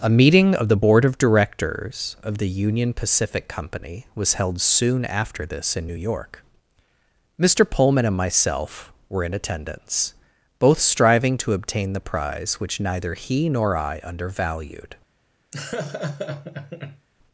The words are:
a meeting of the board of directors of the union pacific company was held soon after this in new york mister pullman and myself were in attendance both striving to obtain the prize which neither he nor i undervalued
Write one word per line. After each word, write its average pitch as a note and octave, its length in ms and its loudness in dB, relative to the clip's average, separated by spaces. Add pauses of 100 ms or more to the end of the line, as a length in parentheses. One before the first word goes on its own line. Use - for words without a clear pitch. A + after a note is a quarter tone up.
a A2+ 60 2
meeting E3 460 8
of - 120 0
the G#2 140 4
board A2 240 8
of C3 160 0
directors G2+ 1040 0
of G#2 140 -6
the G2+ 100 -2
union G#2+ 460 0
pacific - 560 -2
company F2 640 -10
was G#2 200 0
held F#2 260 -2
soon B2 420 0
after G#2+ 420 -6
this D2+ 300 -6
in E2+ 140 -6
new E2+ 80 -8
york E2+ 500 -8 (960)
mister F3+ 260 4
pullman C3+ 400 4
and G2+ 120 2
myself E2 760 -2 (160)
were F#2+ 140 -4
in E2+ 120 -4
attendance - 800 -6 (440)
both C#3 220 4
striving A#2+ 580 4
to A#2 140 -2
obtain G2 400 -4
the G2 80 -4
prize D2+ 540 -6
which - 260 -6
neither F2+ 340 -2
he C#3+ 340 -2
nor A2 280 0
i D#2 260 -4
undervalued E2+ 960 -6 (2500)